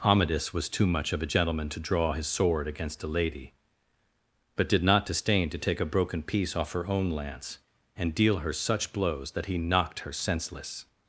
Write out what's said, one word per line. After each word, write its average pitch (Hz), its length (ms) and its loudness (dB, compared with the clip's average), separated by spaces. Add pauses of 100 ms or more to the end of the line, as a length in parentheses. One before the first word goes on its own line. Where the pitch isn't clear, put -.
Amadis 90 500 4
was 85 160 -4
too - 180 2
much 80 260 0
of 80 80 -2
a 82 60 -2
gentleman 80 420 0
to 78 120 -8
draw 82 320 0
his 76 140 -4
sword 80 400 0
against 76 380 -6
a - 20 -6
lady, 78 460 -4 (1040)
but 92 120 2
did 92 140 4
not 98 240 4
disdain 92 440 0
to 85 80 -6
take 87 220 -2
a 87 60 0
broken 87 360 0
piece 95 340 -2
off 80 160 -2
her 87 140 -2
own 95 240 0
lance 73 480 -6 (380)
and 85 180 -2
deal 107 240 4
her 76 140 -2
such - 400 -2
blows 80 400 -2
that 87 140 -4
he 92 120 -2
knocked 87 420 0
her 71 120 -10
senseless. - 760 -6 (240)